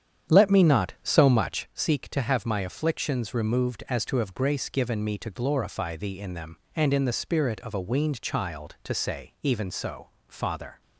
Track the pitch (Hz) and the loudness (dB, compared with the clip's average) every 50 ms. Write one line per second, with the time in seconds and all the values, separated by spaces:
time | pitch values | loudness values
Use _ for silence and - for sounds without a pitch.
0 | _ _ _ _ _ - 156 185 214 196 196 196 180 160 139 110 92 - - _ | _ _ _ _ _ 6 8 8 8 8 6 6 8 8 6 4 2 0 -6 _
1 | _ - - - 143 139 123 117 98 - - - - _ _ - - - 151 139 | _ 2 4 6 8 8 6 4 2 0 -6 -8 -10 _ _ -6 0 0 0 -2
2 | - - - 143 120 113 139 117 - 117 110 101 95 92 - - - 160 156 - | -2 -6 -4 -4 0 0 -2 -2 0 -2 -2 -2 -2 -4 -6 -2 -2 -2 -2 -2
3 | - - 135 127 117 - - 120 107 107 117 127 123 123 117 - - - 127 120 | -4 -2 -2 -2 -4 -2 -2 -2 0 2 2 2 0 0 -4 -8 -6 -2 -2 -2
4 | - - 135 127 110 92 - - 131 143 147 135 - - - 135 123 110 117 104 | -2 -2 -2 -2 -2 -2 -2 -2 0 0 0 -2 -6 -4 -2 -2 0 0 0 -2
5 | 107 107 107 98 - 113 92 - 120 139 147 135 - 90 - - 90 85 82 78 | 0 -2 -2 -4 -6 -8 -6 -4 -2 0 0 0 -2 -4 -4 -4 -4 -4 -4 -4
6 | 101 101 98 90 101 95 90 85 80 80 82 _ _ _ _ 160 156 143 139 139 | -6 -6 -6 -6 -6 -6 -6 -6 -8 -10 -14 _ _ _ _ 0 2 2 2 2
7 | 139 127 117 - - _ 170 156 147 123 113 - - 113 98 98 90 95 123 143 | 2 0 -2 -4 -4 _ 0 0 0 0 -2 -4 -8 -6 -6 -4 -4 -2 -2 0
8 | 151 156 143 - - - - 127 98 87 80 76 76 76 - _ _ - 120 - | 0 -2 -4 -4 -6 -4 -4 -2 -4 -4 -6 -10 -12 -14 -16 _ _ -6 -4 -4
9 | - - 82 71 64 - _ _ - 143 123 110 104 92 - - - 98 73 65 | -2 -4 -6 -6 -10 -16 _ _ -2 0 0 0 -2 -4 -4 -6 -6 -6 -8 -8
10 | - _ _ _ _ _ - - 120 95 82 78 - - - _ _ _ _ | -16 _ _ _ _ _ -8 -4 -4 -4 -4 -4 -8 -12 -14 _ _ _ _